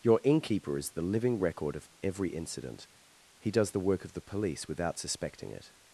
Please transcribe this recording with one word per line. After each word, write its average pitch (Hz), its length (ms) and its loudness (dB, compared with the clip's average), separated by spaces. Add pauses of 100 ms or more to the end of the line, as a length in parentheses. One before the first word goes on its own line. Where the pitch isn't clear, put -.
"Your 113 220 8
innkeeper 113 560 2
is 73 120 -6
the 80 120 -4
living 110 380 0
record 80 360 0
of - 140 -12 (120)
every 92 280 -2
incident; 65 580 -8 (500)
he 107 140 -4
does 107 200 4
the 101 80 0
work 95 260 2
of 85 80 -14
the 87 80 -6
police 98 440 -4
without 82 320 -4
suspecting - 540 -8
it. - 220 -16 (200)